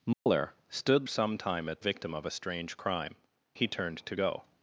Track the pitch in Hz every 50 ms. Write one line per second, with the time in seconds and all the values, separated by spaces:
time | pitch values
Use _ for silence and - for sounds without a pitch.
0 | _ 123 113 _ _ 123 90 73 73 - - _ _ _ - - - - 131 143
1 | 135 127 - - 110 107 107 101 - 101 90 85 80 80 80 - - 101 95 -
2 | - 85 80 76 76 82 - - - 92 87 85 85 80 - - - 98 92 85
3 | 73 76 - _ _ _ _ _ _ _ _ - 120 110 - - 95 85 82 80
4 | - - 98 92 98 87 - - - _ _ _